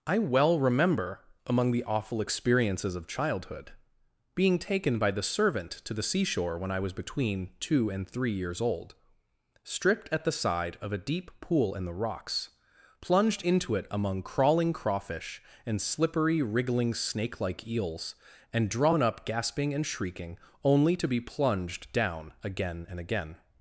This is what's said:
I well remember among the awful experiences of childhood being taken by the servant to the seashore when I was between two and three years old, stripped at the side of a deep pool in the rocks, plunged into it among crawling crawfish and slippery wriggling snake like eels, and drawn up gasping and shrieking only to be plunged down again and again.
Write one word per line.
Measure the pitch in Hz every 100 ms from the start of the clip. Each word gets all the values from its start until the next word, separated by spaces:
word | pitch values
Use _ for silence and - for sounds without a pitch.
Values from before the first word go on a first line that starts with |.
| -
I | 202
well | 180 127 151 165
remember | 135 123 180 143 90 95 - -
among | - 123 123
the | 120
awful | 120 107 - 113
experiences | 104 - 120 123 113 92 98
of | 90
childhood | 82 - 151 101 - 71 - - _ _ _ _ _
being | - 190 180
taken | - 196 160 117
by | 107
the | 101
servant | - - 208 120 82
to | - -
the | 110
seashore | - - - - 87 85
when | 95
I | 95
was | 95
between | 92 - - 117 98 90 -
two | - 147 107
and | 95 95
three | 123 127
years | 98 90 87
old, | 117 85 85 - _ _ _ _ _ _
stripped | - - 180 214 -
at | 156
the | -
side | - 107 87 87 -
of | 104
a | 101
deep | 110 170 180 -
pool | - 165 104
in | 92
the | 90
rocks, | 87 113 90 - - - _ _ _ _ _
plunged | - 180 220 202
into | 175 180 -
it | 113 -
among | 104 101 95
crawling | - - 135 165 170
crawfish | 160 107 98 - 82 - - - -
and | - 104
slippery | - - 156 160 156 165
wriggling | 120 113 123 123 117
snake | 113 - 113 110 -
like | 95 90 -
eels, | 113 92 80 - - - - _
and | 117 107
drawn | 110 147 170
up | 117 -
gasping | - 113 - - 147
and | 143
shrieking | 151 - 92 87 85 85 - _
only | 139 143 151
to | 180 151
be | 120
plunged | 117 - 139 98 87 - -
down | 120 104 82 78 -
again | 101 95 92 85 82
and | 90
again. | 85 110 78 85 _ _